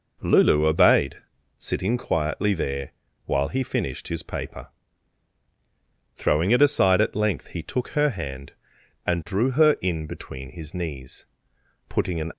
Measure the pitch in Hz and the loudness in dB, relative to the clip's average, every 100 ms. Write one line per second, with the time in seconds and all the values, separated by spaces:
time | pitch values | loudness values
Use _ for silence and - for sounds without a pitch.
0 | _ _ 87 151 135 76 78 80 92 123 | _ _ 2 4 4 4 2 4 4 4
1 | 69 - _ _ _ _ - 78 95 120 | 0 -8 _ _ _ _ -4 -2 0 -2
2 | - 85 76 - 104 87 71 69 67 _ | 0 0 0 0 0 0 -2 -4 -8 _
3 | _ _ - 71 71 110 131 123 73 64 | _ _ -2 0 0 -2 -2 -2 -2 -6
4 | - 82 - 78 65 - 65 _ _ _ | -4 -6 -4 -6 -6 -10 -14 _ _ _
5 | _ _ _ _ _ _ _ _ _ _ | _ _ _ _ _ _ _ _ _ _
6 | _ - - 78 90 120 143 - 98 92 | _ -4 0 2 2 4 2 4 4 4
7 | 110 113 107 78 - 85 - 143 - 147 | 2 0 -2 -2 -6 -8 -4 -6 -4 -2
8 | 147 92 73 67 71 _ _ _ _ _ | -2 -2 -6 -8 -12 _ _ _ _ _
9 | - 87 - 98 131 127 156 - 95 80 | -2 -2 0 0 0 4 4 4 -2 -2
10 | 76 76 - 67 67 82 76 90 82 69 | -4 -8 -8 -8 -8 -8 -6 -4 -4 -6
11 | 64 - - _ _ _ _ _ _ - | -8 -12 -12 _ _ _ _ _ _ -2
12 | 98 82 80 | 0 -2 -2